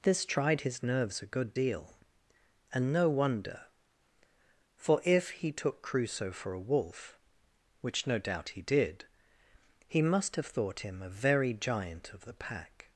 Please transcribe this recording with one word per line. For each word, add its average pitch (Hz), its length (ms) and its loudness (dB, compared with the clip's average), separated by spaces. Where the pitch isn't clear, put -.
This 190 220 4
tried 147 360 2
his 123 200 -2
nerves 123 400 0
a 104 60 -12
good 120 280 -2
deal, 123 460 -2
and 131 200 2
no 170 160 4
wonder, 135 540 0
for - 260 4
if 180 280 4
he 160 200 -4
took - 320 -2
Crusoe 113 480 -2
for 92 220 -8
a 92 80 -6
wolf, 101 580 -2
which - 260 -4
no 123 100 2
doubt 92 340 -4
he 87 120 -12
did, 110 440 2
he 165 120 4
must 180 360 2
have 160 100 -2
thought 101 340 -2
him 92 220 -8
a 95 80 -8
very 127 460 2
giant 95 580 -4
of - 140 -18
the 120 80 -14
pack. - 500 -10